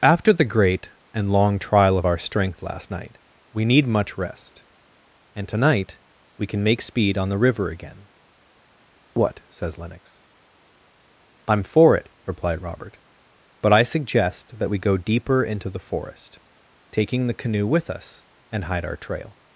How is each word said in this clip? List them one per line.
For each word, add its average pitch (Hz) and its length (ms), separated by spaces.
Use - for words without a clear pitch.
"After 170 300
the 165 120
great 101 440
and 101 180
long 101 280
trial 95 360
of 90 120
our 87 120
strength 92 460
last 90 260
night, 87 300
we 110 140
need 135 200
much 107 320
rest. - 460
And 101 140
tonight 113 500
we 104 100
can 101 160
make 110 180
speed 101 360
on 95 100
the 98 120
river 110 300
again. 90 380
What - 360
says - 280
Lennox?" 85 460
"I'm 104 160
for 156 320
it," - 160
replied 85 380
Robert, - 380
"but 104 140
I 107 80
suggest 117 800
that 101 100
we 101 80
go 98 200
deeper 120 460
into 107 280
the 95 160
forest, - 500
taking 123 340
the 120 140
canoe 107 260
with 139 240
us, - 340
and 104 140
hide 87 200
our - 120
trail. - 420